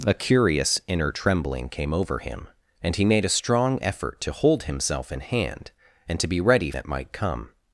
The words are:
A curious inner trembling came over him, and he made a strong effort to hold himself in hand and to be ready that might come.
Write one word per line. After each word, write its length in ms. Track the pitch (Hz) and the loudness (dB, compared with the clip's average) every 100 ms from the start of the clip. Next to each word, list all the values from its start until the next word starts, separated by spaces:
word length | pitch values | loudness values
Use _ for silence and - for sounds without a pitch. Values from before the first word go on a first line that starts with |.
| 120 | 0
A 80 | |
curious 640 | 98 - 127 107 73 69 - - | 0 4 6 6 4 2 -2 -2
inner 240 | 90 73 | 0 0
trembling 580 | - 101 92 71 65 65 | 0 0 2 0 -4 -6
came 240 | - 73 | -6 -2
over 240 | 82 95 64 | -2 -2 -4
him, 300 | - - - _ _ _ | -6 -12 -14 _ _ _
and 140 | 87 | -4
he 100 | 87 | 2
made 180 | 101 107 | 4 4
a 60 | 95 | 2
strong 480 | - - 120 127 131 | -2 2 2 2 0
effort 360 | 98 - 57 - | -2 -4 -8 -6
to 100 | - | -8
hold 320 | - 151 151 | 2 4 4
himself 480 | - 69 - 69 - | -2 -4 -2 -4 -6
in 80 | 65 | -10
hand 500 | - 123 71 - - _ _ _ - | -4 -4 -4 -6 -16 _ _ _ -6
and 100 | 85 | -2
to 80 | 82 | 0
be 140 | 87 | 2
ready 300 | 92 123 80 | 4 4 2
that 140 | 64 67 | -4 -4
might 260 | 67 65 | -6 -6
come. 380 | - 98 62 57 _ _ | -4 -4 -4 -8 _ _